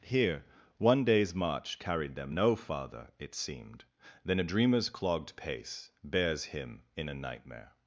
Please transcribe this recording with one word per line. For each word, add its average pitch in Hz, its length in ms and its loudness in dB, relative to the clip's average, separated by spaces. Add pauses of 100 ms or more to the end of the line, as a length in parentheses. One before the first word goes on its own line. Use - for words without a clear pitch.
Here 104 420 2 (340)
one 127 280 6
day's 107 300 6
march 80 420 -2
carried 78 380 -2
them 69 200 -6
no 107 220 4
farther, 65 540 -8 (100)
it 71 160 -12
seemed, 58 480 -10 (420)
than 92 140 2
a 90 60 0
dreamer's 113 440 4
clogged 85 480 -4
pace - 540 -10 (140)
bears 80 420 0
him 62 380 -10 (120)
in 76 140 -4
a 71 40 -6
nightmare. 62 580 -10 (160)